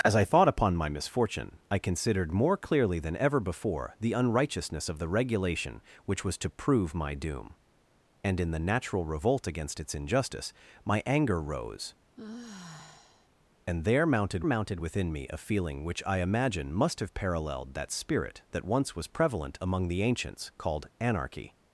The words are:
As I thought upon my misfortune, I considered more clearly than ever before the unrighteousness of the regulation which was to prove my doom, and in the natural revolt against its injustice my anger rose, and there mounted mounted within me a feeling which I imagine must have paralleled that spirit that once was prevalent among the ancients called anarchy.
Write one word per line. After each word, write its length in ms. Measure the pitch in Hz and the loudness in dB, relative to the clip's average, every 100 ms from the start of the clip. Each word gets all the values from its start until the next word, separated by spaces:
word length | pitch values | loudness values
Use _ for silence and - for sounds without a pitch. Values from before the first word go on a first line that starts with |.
As 120 | 107 | 6
I 100 | 107 | 6
thought 220 | 98 160 180 | 6 8 6
upon 280 | - 107 | 6 2
my 140 | 85 76 | 4 0
misfortune, 680 | 73 - 123 113 - 52 - _ | -2 -2 0 0 0 -8 -12 _
I 80 | 101 | -2
considered 560 | - 87 120 98 85 | 0 0 2 2 2
more 240 | 95 147 196 | 4 4 2
clearly 400 | - 156 110 85 | 2 2 4 2
than 180 | 80 85 | -2 0
ever 220 | 143 139 | 2 2
before 560 | 92 85 110 78 60 - | 0 -2 -2 -2 -6 -2
the 140 | 113 | 0
unrighteousness 760 | 110 123 113 147 92 - 78 - | 2 4 4 2 -2 -4 -6 -4
of 80 | 78 | -4
the 100 | 82 | 0
regulation 760 | 104 127 110 92 80 - 55 - - | 0 2 2 2 -2 -4 -10 -16 -14
which 200 | - 98 | -4 -2
was 140 | - - | -2 -2
to 100 | 87 | -6
prove 460 | - - 131 85 | -2 2 4 4
my 180 | 87 73 | -2 -4
doom, 420 | 71 80 67 50 - _ _ _ _ _ _ | -4 -4 -6 -10 -18 _ _ _ _ _ _
and 160 | 101 92 | -2 0
in 100 | 85 | 0
the 160 | 80 | 0
natural 400 | 85 117 - 98 | 2 0 0 -2
revolt 400 | 78 78 101 135 | -2 0 2 2
against 340 | - 80 73 - | -2 -6 -6 -8
its 140 | 78 | -8
injustice 600 | 78 71 123 - - - - - - | -6 0 0 0 -8 -10 -14 -20 -10
my 180 | - 104 | 0 0
anger 340 | - 143 139 85 | 2 2 4 2
rose, 540 | 73 67 57 50 - - _ - 214 233 240 196 175 156 156 - - _ _ _ _ _ | 0 -4 -6 -10 -12 -14 _ -16 -12 -12 -14 -14 -14 -16 -18 -20 -20 _ _ _ _ _
and 200 | - 85 | -4 0
there 220 | 85 127 165 | 2 4 4
mounted 360 | 117 101 90 | 4 2 0
mounted 340 | 160 117 104 90 | 0 0 0 -4
within 340 | 82 101 90 | -2 0 0
me 140 | 78 65 | -2 -6
a 100 | - | -10
feeling 440 | - 104 85 69 | 0 0 0 -2
which 220 | 82 85 - | -4 -4 0
I 120 | 95 | 0
imagine 540 | 90 110 131 90 69 | 2 2 0 -2 -2
must 280 | 85 156 - | 0 0 0
have 140 | 101 | -6
paralleled 600 | - 95 85 76 67 65 | -4 -2 0 -2 -4 -6
that 160 | 67 71 | -8 -6
spirit 520 | - - 143 57 - _ | -6 -2 -2 -2 -10 _
that 120 | 85 | -6
once 300 | 87 127 135 | 0 0 0
was 140 | 85 - | -4 -8
prevalent 500 | - 165 104 69 - | -2 0 0 -6 -4
among 300 | 92 92 90 | -2 0 0
the 140 | 90 | 0
ancients 480 | 110 123 69 - - - | 0 0 -4 -10 -14 -6
called 320 | 85 76 - _ | -4 -4 -6 _
anarchy. 540 | 120 98 64 - 52 _ _ | 0 0 -2 -8 -14 _ _